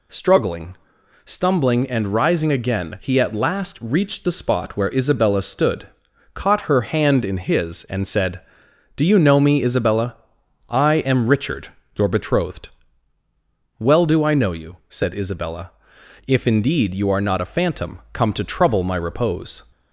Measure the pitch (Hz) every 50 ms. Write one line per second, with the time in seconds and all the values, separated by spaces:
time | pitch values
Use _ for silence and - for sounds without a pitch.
0 | _ _ - - - 185 185 165 110 92 85 85 82 90 90 - _ _ _ _
1 | _ _ _ _ _ - - - - 185 190 175 139 123 120 120 131 131 127 113
2 | 107 98 98 113 127 160 180 156 156 156 147 127 110 123 117 98 87 80 92 -
3 | - - 127 127 120 - 107 104 117 147 185 202 190 - - - 113 110 123 180
4 | 202 196 - - - 180 170 - - - 107 87 85 - - 104 98 95 - 131
5 | 127 139 139 104 117 104 101 98 98 - - - 170 123 85 - - - _ _
6 | _ _ _ _ _ _ _ - - 196 208 202 - - 147 127 110 - - 156
7 | 151 147 139 131 113 98 95 90 90 147 175 110 85 85 85 - - - - 95
8 | 98 - - 104 95 90 90 - _ _ _ _ _ _ _ _ _ _ _ -
9 | 143 175 214 196 151 143 143 143 143 143 147 143 - 123 120 123 110 113 110 113
10 | 117 123 - _ _ _ _ _ _ _ _ _ _ _ 117 127 143 151 156 160
11 | - 135 131 127 117 113 139 - - - 67 69 73 - _ _ _ _ _ -
12 | 104 98 95 104 - - 127 104 85 85 - - - - - _ _ _ _ _
13 | _ _ _ _ _ _ _ _ _ _ _ _ _ _ _ _ 110 123 147 170
14 | 175 156 160 160 151 151 151 143 117 95 85 82 80 80 87 - _ _ - -
15 | 101 90 87 101 98 92 95 78 82 82 82 85 95 - _ _ _ _ _ -
16 | - - - - _ - 131 123 - 123 110 107 101 131 175 160 113 92 92 95
17 | 101 98 95 98 101 101 95 92 90 - - 165 180 175 - - - 78 - -
18 | - - - - 120 107 101 - 98 - - - 180 156 113 95 90 92 92 87
19 | 85 85 - - 123 107 87 87 90 - - - - _ _ _ _ _